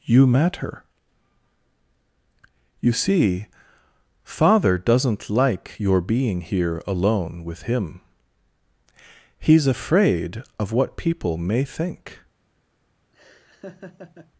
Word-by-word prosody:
"You 125 +3 +6
matter. 135 +8 0 2.0
You 120 - +2
see, 115 - +1 0.8
father 165 - +3
doesn't 115 +3 0
like 120 -1 0
your 95 -3 +1
being 110 -1 -1
here 85 -1 -3
alone 95 -3 -1
with 85 0 -10
him. 115 -10 -4 1.4
He's 155 -2 +5
afraid 130 - +1 0.2
of 105 0 -4
what 125 +4 -1
people 130 - -3
may 100 +10 -1
think." 165 +5 -8
110 Hz, 85 wpm, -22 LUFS, 90-135 Hz, 2.0 s, You